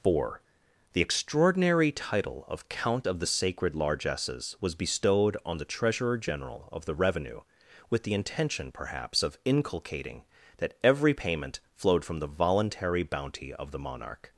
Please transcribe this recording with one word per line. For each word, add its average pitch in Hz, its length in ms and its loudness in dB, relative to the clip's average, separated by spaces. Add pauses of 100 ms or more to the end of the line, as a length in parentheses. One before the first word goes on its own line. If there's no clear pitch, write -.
Four, 73 380 2 (520)
The 90 80 4
extraordinary 170 880 2
title 67 560 -4
of - 220 -10
count 120 380 -2
of 92 140 0
the 85 80 -2
sacred 90 480 0
largesses 73 880 -2
was 90 120 -2
bestowed 101 640 2 (100)
on 85 120 -4
the - 140 -8
treasurer 120 460 0
general 73 540 -6
of - 140 -8
the 80 100 -2
revenue, 80 460 0 (480)
with 117 160 0
the 104 80 -2
intention 101 580 -2
perhaps - 520 -4
of 76 200 -4
inculcating, 82 800 -2 (360)
that - 260 -4
every 143 280 8
payment 80 500 -2 (120)
flowed 90 320 4
from 82 160 -6
the 76 80 -2
voluntary 87 760 2
bounty 69 500 -8
of 73 160 -10
the 71 80 -8
monarch. 65 600 -10